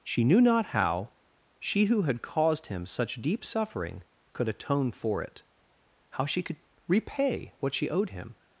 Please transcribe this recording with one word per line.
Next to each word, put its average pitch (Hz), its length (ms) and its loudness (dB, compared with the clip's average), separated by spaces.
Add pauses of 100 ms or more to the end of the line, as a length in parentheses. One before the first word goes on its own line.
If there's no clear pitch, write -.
She - 200 0
knew 165 180 8
not 233 260 4
how 92 460 0 (460)
she - 260 2
who 208 180 2
had 131 200 0
caused 156 440 0
him 90 180 -4
such 117 360 -4
deep 147 240 -2
suffering 92 580 -4 (300)
could 113 160 0
atone 135 420 0
for 104 300 -4
it, - 220 -12 (680)
how 135 140 -2
she - 160 -4
could - 160 -8 (300)
repay 214 720 0
what 139 140 -2
she - 160 -2
owed 185 200 0
him. 101 260 -10 (240)